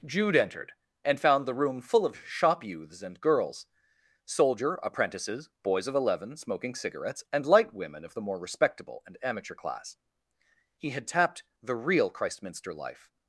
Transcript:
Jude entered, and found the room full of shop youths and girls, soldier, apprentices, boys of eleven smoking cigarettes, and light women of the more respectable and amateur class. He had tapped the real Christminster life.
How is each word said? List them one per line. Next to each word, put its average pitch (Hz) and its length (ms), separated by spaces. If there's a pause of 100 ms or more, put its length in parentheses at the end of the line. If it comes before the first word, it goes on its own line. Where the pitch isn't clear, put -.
Jude 185 320
entered, 98 380 (300)
and 143 160
found 143 260
the 127 80
room 131 280
full 208 240
of 127 120
shop - 460
youths 85 400
and 92 180
girls, 143 460 (580)
soldier, 135 560
apprentices, 107 680 (140)
boys 95 240
of 135 80
eleven 113 420
smoking 117 360
cigarettes, - 580
and 143 140
light 196 280
women 78 300
of 82 100
the 113 80
more 98 180
respectable - 680
and 92 160
amateur 110 340
class. - 440 (800)
He 151 120
had 127 160
tapped 170 380 (180)
the 120 140
real 123 340
Christminster 92 640
life. 67 360 (200)